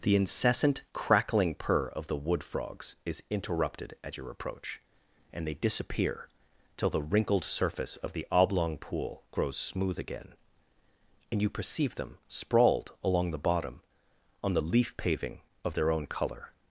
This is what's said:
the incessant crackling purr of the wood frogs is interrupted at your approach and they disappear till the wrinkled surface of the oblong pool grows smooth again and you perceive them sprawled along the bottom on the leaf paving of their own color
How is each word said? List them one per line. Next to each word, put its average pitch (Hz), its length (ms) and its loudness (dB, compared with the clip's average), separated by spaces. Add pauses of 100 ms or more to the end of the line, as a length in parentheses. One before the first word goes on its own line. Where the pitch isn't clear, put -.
the 101 120 6
incessant 123 640 2 (120)
crackling 104 600 2
purr 73 340 0
of - 180 -8
the - 80 -2
wood 78 280 0
frogs - 520 -8 (100)
is - 240 -4
interrupted 85 640 -2 (100)
at 71 140 -10
your 64 140 -10
approach - 500 -10 (500)
and 82 160 -4
they 78 60 -2
disappear - 760 0 (460)
till 101 140 0
the 80 140 0
wrinkled 98 400 2
surface - 540 -2
of - 160 -8
the 80 180 -6
oblong 90 480 4
pool 69 520 -6
grows 73 260 -2
smooth 95 420 -2
again - 340 -10 (1000)
and 101 100 0
you 101 80 2
perceive - 460 -2
them 62 220 -8 (100)
sprawled 104 640 4 (100)
along 90 300 2
the 80 60 -4
bottom 78 440 0 (600)
on 98 100 2
the 82 80 4
leaf 104 360 2
paving 71 420 -2 (240)
of 85 120 -4
their 80 160 2
own 78 140 0
color - 460 -6 (180)